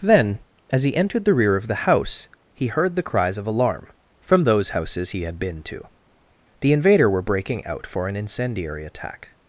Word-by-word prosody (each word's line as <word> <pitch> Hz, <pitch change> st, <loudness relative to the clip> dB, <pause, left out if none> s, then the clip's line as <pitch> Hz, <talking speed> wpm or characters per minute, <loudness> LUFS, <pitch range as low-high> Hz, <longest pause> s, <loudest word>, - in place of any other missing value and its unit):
Then, 195 Hz, -, +5 dB, 0.3 s
as 130 Hz, 0 st, +1 dB
he 140 Hz, -1 st, +1 dB
entered 200 Hz, +6 st, 0 dB
the 205 Hz, -, +6 dB
rear 105 Hz, -4 st, +3 dB
of 95 Hz, -, -4 dB
the -, -, -3 dB
house, -, -, +1 dB, 0.3 s
he 130 Hz, -2 st, -3 dB
heard 165 Hz, +10 st, 0 dB
the 180 Hz, -, -1 dB
cries 90 Hz, -, 0 dB
of 105 Hz, +1 st, -8 dB
alarm 120 Hz, +3 st, 0 dB, 0.3 s
from 185 Hz, -1 st, +4 dB
those 105 Hz, -7 st, +3 dB
houses 90 Hz, +2 st, -4 dB
he 95 Hz, -4 st, -5 dB
had 85 Hz, 0 st, -8 dB
been 90 Hz, -4 st, -6 dB
to. -, -, -11 dB, 0.7 s
The 140 Hz, -, +4 dB
invader 195 Hz, -, +6 dB
were 95 Hz, -1 st, 0 dB
breaking 95 Hz, -1 st, -3 dB
out -, -, -8 dB
for 90 Hz, -, -5 dB
an 100 Hz, -, -5 dB
incendiary 100 Hz, -8 st, -5 dB
attack. -, -, -13 dB
105 Hz, 195 wpm, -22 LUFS, 95-150 Hz, 0.7 s, the